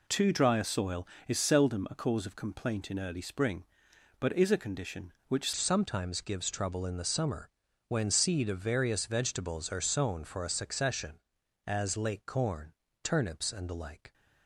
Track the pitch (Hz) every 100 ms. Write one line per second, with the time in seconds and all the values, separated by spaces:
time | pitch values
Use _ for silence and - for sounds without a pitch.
0 | _ - 202 - 131 113 104 - 98 87
1 | - - - 120 - 151 139 113 92 -
2 | 131 113 98 - 110 - 127 104 - 98
3 | 95 87 - - 135 85 - _ _ -
4 | - _ 127 - 190 202 107 95 90 90
5 | 90 _ _ 135 - - - 190 202 98
6 | 90 87 - 95 - - 95 90 92 90
7 | 87 - 160 110 - _ _ _ _ 117
8 | 107 - - 165 107 92 104 123 123 107
9 | - 113 127 - 87 82 78 95 - -
10 | 135 85 78 95 87 - 107 - 135 -
11 | 80 78 _ _ _ _ - 104 101 107
12 | 110 98 - 131 120 80 78 _ _ _
13 | - 165 101 80 - 107 90 85 76 78
14 | - _ _ _